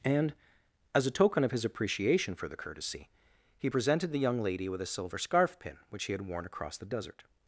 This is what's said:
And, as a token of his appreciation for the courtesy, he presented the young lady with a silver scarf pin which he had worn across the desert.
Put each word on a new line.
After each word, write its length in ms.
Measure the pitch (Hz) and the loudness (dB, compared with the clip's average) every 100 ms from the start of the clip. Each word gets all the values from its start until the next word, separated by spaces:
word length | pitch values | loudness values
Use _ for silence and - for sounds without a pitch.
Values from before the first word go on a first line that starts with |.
And, 300 | 135 143 156 - _ _ _ _ _ | 4 2 2 -2 _ _ _ _ _
as 100 | 139 | 2
a 60 | 131 | 2
token 320 | - 202 160 | 4 4 6
of 100 | 127 | 2
his 140 | 123 | 2
appreciation 720 | 110 - 104 - 101 180 - | -2 0 -2 2 4 4 2
for 140 | 87 78 | -6 -8
the 80 | 69 | -8
courtesy, 520 | 76 - - - 73 _ _ _ _ _ | -10 -8 -10 -10 -14 _ _ _ _ _
he 120 | 135 | -2
presented 460 | 131 117 160 170 | 0 2 2 2
the 60 | 147 | 0
young 240 | 131 120 | 2 2
lady 260 | 104 90 95 | 0 0 -2
with 120 | 92 | -4
a 60 | 92 | -4
silver 320 | - 90 98 | -4 -6 -6
scarf 400 | - 175 175 - | 2 4 4 0
pin 200 | 85 69 _ | -14 -14 _
which 160 | 104 | -10
he 80 | - | -6
had 140 | 95 98 | -6 -4
worn 180 | 87 | -6
across 320 | 87 - 78 | -8 -8 -8
the 120 | - 98 | -8 -6
desert. 380 | 113 85 - - _ | -6 -6 -14 -20 _